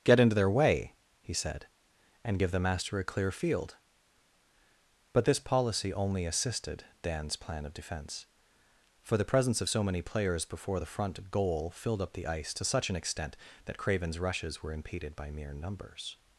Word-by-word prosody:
"Get 120 0 +10
into 115 -3 +9
their 100 -2 +6
way," 100 - +5 0.3
he - - -8
said - - -2 0.6
"and 95 - -1
give 95 -2 +2
the 95 - +1
master 95 +2 0
a - - -1
clear 95 0 -1
field." - - -1 1.4
But - - +5
this 145 -1 +6
policy 120 -8 +2
only 100 -2 0
assisted 85 0 -1 0.2
Dan's 75 -3 -2
plan 75 -2 -8
of 75 - -10
defense, - - -8 0.8
for 110 - +2
the 105 - 0
presence 130 -3 +5
of - - 0
so 110 - +3
many 90 -4 0
players 90 -7 0
before 95 -2 -4
the 85 -2 -8
Front 100 -1 -5
goal 85 -5 0
filled 110 +2 -2
up 90 -1 -4
the 90 -3 -7
ice 80 -2 -3
to - - -4
such - - +3
an - - -1
extent - - -3 0.3
that - - -7
Craven's 85 -5 0
rushes 90 -4 -2
were 75 +1 -7
impeded 75 0 -8
by 75 0 -10
mere 75 -1 -9
numbers. 85 +7 -9
95 Hz, 180 wpm, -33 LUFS, 80-100 Hz, 1.4 s, Get